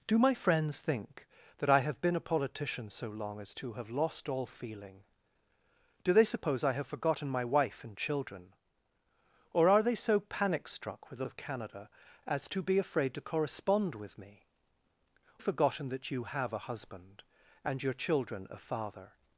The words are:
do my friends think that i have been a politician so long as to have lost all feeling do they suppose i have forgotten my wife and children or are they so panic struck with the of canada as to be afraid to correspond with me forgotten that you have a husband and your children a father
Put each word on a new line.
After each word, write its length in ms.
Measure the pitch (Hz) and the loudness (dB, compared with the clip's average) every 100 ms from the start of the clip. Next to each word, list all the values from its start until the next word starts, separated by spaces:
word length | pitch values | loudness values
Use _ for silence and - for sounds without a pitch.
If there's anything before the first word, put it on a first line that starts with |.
| - | 4
do 100 | 226 | 6
my 140 | 262 | 6
friends 460 | 247 - 160 151 143 | 4 2 2 2 -2
think 480 | - 123 - - - - - _ | -2 -2 -4 -16 -20 -20 -20 _
that 100 | 143 | 4
i 100 | 139 | 4
have 220 | 131 - | 4 0
been 140 | 175 | 0
a 60 | 175 | 0
politician 680 | - 160 139 - 143 - 107 | 0 0 0 -4 -6 -6 -10
so 200 | - 113 | -8 -6
long 300 | 107 104 104 | -4 -6 -6
as 140 | 101 | -10
to 180 | - 127 | -8 -8
have 160 | 107 107 | -8 -6
lost 380 | 127 160 - - | -2 -2 -2 -6
all 180 | 131 | -4
feeling 580 | 123 - 120 104 101 95 - _ _ _ _ _ _ _ _ _ | -6 -8 -10 -10 -12 -16 -20 _ _ _ _ _ _ _ _ _
do 80 | - | 6
they 120 | 190 | 8
suppose 400 | 226 - 156 131 | 6 2 0 2
i 100 | 147 | 2
have 140 | 123 143 | 0 -4
forgotten 420 | 127 160 151 143 | -2 0 0 -2
my 160 | 127 | -2
wife 380 | 120 139 120 - | 2 2 2 -2
and 120 | 120 | -14
children 580 | 101 - 143 131 98 92 _ _ _ _ _ _ _ _ _ _ | -8 -4 -4 -4 -12 -16 _ _ _ _ _ _ _ _ _ _
or 160 | 175 170 | 4 6
are 140 | 208 | 6
they 120 | 214 | 4
so 240 | 233 - 208 | 0 2 0
panic 480 | - - 202 170 - | 0 -2 0 0 -4
struck 420 | - - - - | -10 -8 -10 -14
with 100 | 120 | -8
the 60 | |
of 120 | 131 - | -6 -6
canada 540 | - 131 110 101 104 - - - - | -8 -6 -6 -10 -16 -20 -20 -18 -4
as 220 | 143 - | -4 -2
to 140 | 190 | -4
be 160 | 175 190 | 0 0
afraid 340 | 185 165 135 | 2 0 0
to 60 | 143 | -4
correspond 760 | - 160 151 - - 208 196 | -4 -2 -2 -2 2 2 2
with 220 | 117 101 - | -4 -10 -12
me 280 | 101 104 _ _ _ _ _ _ _ _ _ - | -18 -20 _ _ _ _ _ _ _ _ _ -4
forgotten 500 | - 151 143 - 139 | -4 4 2 2 -6
that 220 | 131 - | -6 -4
you 140 | 127 | -4
have 280 | 113 147 123 | -2 -4 -2
a 60 | 107 | -4
husband 640 | - 117 - 92 92 101 _ _ _ _ | -6 -8 -8 -14 -16 -20 _ _ _ _
and 180 | - 135 | -4 -2
your 120 | 139 | -2
children 520 | 123 - 151 120 104 95 | -2 0 2 0 -8 -10
a 60 | 101 | -14
father 560 | - 117 107 98 95 _ _ | -6 -4 -4 -8 -18 _ _